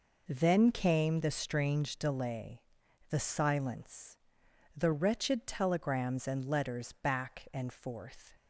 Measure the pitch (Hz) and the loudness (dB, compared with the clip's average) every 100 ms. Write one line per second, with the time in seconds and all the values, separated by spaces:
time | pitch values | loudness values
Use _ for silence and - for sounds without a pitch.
0 | _ _ - 131 165 190 240 - 185 160 | _ _ -10 2 4 6 6 4 4 4
1 | 156 160 160 - - 156 143 147 143 - | 4 2 0 -2 -2 0 2 0 -2 -2
2 | 151 135 123 117 104 117 _ _ _ _ | -2 -2 -4 -4 -10 -14 _ _ _ _
3 | - 151 - - 147 143 135 110 - - | -4 -4 -2 0 2 2 -2 -6 -12 -18
4 | - - _ _ _ _ _ - 170 147 | -20 -20 _ _ _ _ _ -2 0 2
5 | 185 233 - 254 - - 190 175 - 131 | 2 0 0 -2 -2 -2 0 0 0 0
6 | 127 131 - 135 131 151 135 120 120 - | 0 -2 -2 -4 0 0 0 -4 -8 -6
7 | 143 131 127 - - 139 127 - 135 117 | -2 -2 -4 -14 -10 -6 -6 -8 -10 -10
8 | 98 - - - | -12 -16 -20 -20